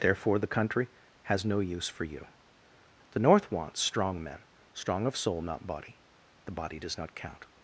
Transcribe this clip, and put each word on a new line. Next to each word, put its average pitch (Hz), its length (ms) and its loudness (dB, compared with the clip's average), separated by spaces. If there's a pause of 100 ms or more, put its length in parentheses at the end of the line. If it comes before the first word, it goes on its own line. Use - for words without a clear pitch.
Therefore 98 380 4
the 101 80 0
country 117 420 0 (340)
has 98 220 0
no 104 140 2
use 87 280 -4
for - 180 -6
you. 73 200 -12 (880)
The - 80 -2
north 170 320 6
wants 80 300 -4
strong 95 420 0
men, 71 160 -10 (340)
strong 101 320 -2
of 131 100 0
soul, 85 260 0
not 85 260 -6
body. 76 300 -8 (480)
The - 60 -8
body 80 280 -6
does 85 180 -8
not 80 180 -8
count. - 300 -12 (180)